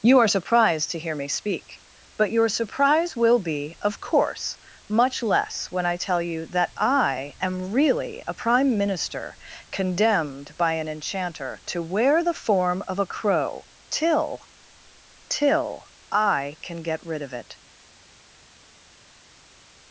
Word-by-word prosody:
'You 255 +4 +8
are 235 -3 +7
surprised 200 -4 +3
to 165 - -3
hear 160 -1 -4
me 140 0 -5
speak, 205 +7 -4 0.3
but 215 -1 +2
your 225 0 +4
surprise 280 - +2
will 235 0 +5
be, 155 -2 -4
of 205 0 -1
course, - - 0 0.3
much 240 +4 +2
less 210 -4 0
when 180 -1 -1
I 175 0 +1
tell 180 -1 0
you 165 -1 -5
that 180 -1 0
I 145 - +1
am 185 +1 -3
really 470 - +1
a - - -4
Prime 250 0 +2
Minister 200 -2 -3 0.3
condemned 180 -7 0
by 165 -1 +2
an 160 -1 -4
Enchanter 155 -2 -5
to 175 - -3
wear 235 - +3
the 340 -1 0
form 185 -2 +1
of 190 0 -5
a 200 - +1
crow 205 +1 -1 0.2
till... 315 -1 0 0.8
till 295 +1 +1 0.2
I 155 -9 +1
can 170 -2 -9
get 160 0 -4
rid 160 -2 -5
of 140 -2 -8
it.' 120 -1 -11
195 Hz, 140 wpm, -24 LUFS, 165-235 Hz, 0.8 s, You